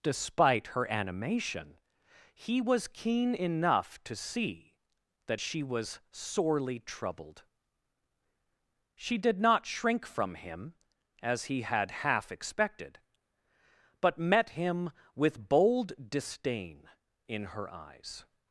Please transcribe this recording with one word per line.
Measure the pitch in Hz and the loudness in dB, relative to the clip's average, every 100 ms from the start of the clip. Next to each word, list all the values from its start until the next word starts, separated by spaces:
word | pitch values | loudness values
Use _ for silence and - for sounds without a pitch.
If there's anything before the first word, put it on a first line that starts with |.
Despite | 156 131 - - 151 117 - | 0 -2 -4 6 6 6 0
her | 123 123 | -2 0
animation | 110 95 90 123 233 - - 76 71 _ _ _ - - | -2 -2 -4 -4 -2 -4 -8 -10 -20 _ _ _ -20 -20
he | _ - 247 | _ -2 0
was | 240 240 - | 2 0 0
keen | - 226 233 247 | -6 0 2 0
enough | 240 175 160 170 110 - - | 0 0 2 4 2 0 -16
to | - | -12
see | 117 - 240 196 82 _ _ _ _ _ _ - | -10 -6 -4 -4 -6 _ _ _ _ _ _ -6
that | 113 | -4
she | - 160 | -4 -4
was | 139 120 107 - _ | -2 -2 -4 -10 _
sorely | - - - 160 151 127 123 | -14 -4 0 2 2 0 -6
troubled. | - - 101 82 78 78 _ _ _ _ _ _ _ _ _ _ _ _ _ _ _ | -10 -6 -6 -6 -14 -18 _ _ _ _ _ _ _ _ _ _ _ _ _ _ _
She | _ - 233 | _ -4 2
did | 233 190 | 2 4
not | 226 226 - | 6 4 2
shrink | - 233 233 | -2 0 0
from | - - 98 | -2 -2 -2
him | 87 90 85 131 _ _ _ _ _ | -4 -10 -10 -12 _ _ _ _ _
as | 120 120 | -2 -2
he | - 131 | -2 -4
had | 110 113 98 | 0 0 0
half | - 147 117 - | -2 0 0 -2
expected, | 92 - - 214 - 76 - _ _ _ _ _ _ _ _ _ _ | -12 -8 -2 -2 -2 -16 -16 _ _ _ _ _ _ _ _ _ _
but | 175 165 | 2 2
met | 170 214 226 | 4 4 4
him | 156 175 175 175 - _ | -2 -2 -2 -6 -12 _
with | - 151 120 101 | 2 2 2 4
bold | 143 202 247 196 - 117 | 6 6 4 -2 -10 -6
disdain | 139 - - 139 117 87 73 - _ _ _ - | -6 -6 -6 -4 -4 -8 -14 -20 _ _ _ -10
in | 110 98 | -8 -6
her | 104 95 | -8 -10
eyes. | 85 73 65 - - - _ _ | -12 -16 -18 -18 -18 -20 _ _